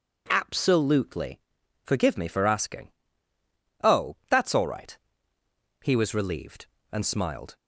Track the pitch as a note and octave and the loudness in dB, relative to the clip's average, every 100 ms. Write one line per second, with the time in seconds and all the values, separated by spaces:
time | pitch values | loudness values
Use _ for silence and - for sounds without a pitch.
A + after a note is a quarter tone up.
0 | _ _ - F#3+ - - - F3 C#3+ D3 | _ _ -2 -2 -2 -2 4 4 4 2
1 | - F2 C#2 - _ _ _ _ - C3 | 0 -6 -8 -10 _ _ _ _ -4 2
2 | - A2+ E2 G2 G2+ G#2+ - - - _ | 2 2 -4 0 0 0 -4 -10 -16 _
3 | _ _ _ _ _ _ _ _ A3 C#3 | _ _ _ _ _ _ _ _ 2 2
4 | D2 - _ C4 - B2+ E2 - - - | -2 -12 _ 0 2 0 0 -6 -12 -20
5 | _ _ _ _ _ _ _ _ - B2 | _ _ _ _ _ _ _ _ 0 0
6 | A2 G#2+ G2 D#2 - - - _ _ A2 | 0 -2 -2 -6 -8 -20 -20 _ _ -6
7 | G2+ A2 F2 B1+ - - | -4 -2 -4 -6 -14 -18